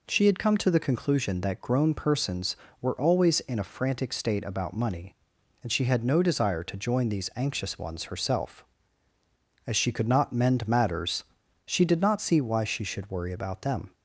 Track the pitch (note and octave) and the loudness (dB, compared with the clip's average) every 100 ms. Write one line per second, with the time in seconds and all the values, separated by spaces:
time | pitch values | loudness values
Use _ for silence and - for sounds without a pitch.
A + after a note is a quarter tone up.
0 | - - G3+ G3 G#3+ G#3+ F#3+ E3 - B2 | -4 2 4 4 2 2 4 2 2 0
1 | - C#3+ A#2 F2+ F#2+ F#2+ - B2+ D#3 D3+ | 2 0 2 0 0 -2 0 2 2 2
2 | D3+ C#3+ - F2+ F2+ - - _ B2+ - | 0 0 -2 -4 -4 -8 -16 _ -4 0
3 | D3+ F3+ F3 D3+ - A#2 G2 - C3 B2+ | 2 4 4 2 -2 -4 -4 -2 -2 -2
4 | B2+ - - G#2 - F#2+ F2+ G#2+ A#2+ F2 | -4 -2 -2 -2 -2 -4 -4 -2 -2 -4
5 | F#2 _ _ _ _ _ A#2 - B2 B2 | -10 _ _ _ _ _ -6 -2 2 2
6 | A#2+ D#3 F3+ - G#2+ E2+ F2 G2 - B2 | 2 2 2 2 0 0 -4 -6 -2 0
7 | A#2+ G2+ - A2+ C#3 - G2 - E2+ D#2+ | 0 -2 -4 -4 -4 -4 -8 -6 -8 -8
8 | - F2+ - - C2+ - _ _ _ _ | -8 -6 -2 -2 -4 -12 _ _ _ _
9 | _ _ _ _ _ _ - A2 A#2 G#2+ | _ _ _ _ _ _ -6 -2 -2 -2
10 | A2+ C3 C#3+ A#2+ B2+ B2+ G#2+ A#2+ G#2+ E2+ | 2 2 2 2 2 2 2 2 2 0
11 | E2+ - - _ _ _ - - E3+ E3 | -4 -6 -10 _ _ _ -8 0 2 4
12 | G3 G#3 - D#3+ A#2+ A2+ G#2+ - G#2 - | 2 0 2 2 2 0 0 -4 -6 -6
13 | F#2+ F#2 F2 F2+ G2 F#2 C3+ A2 - _ | -6 -4 -4 -4 -6 -4 -2 -4 -6 _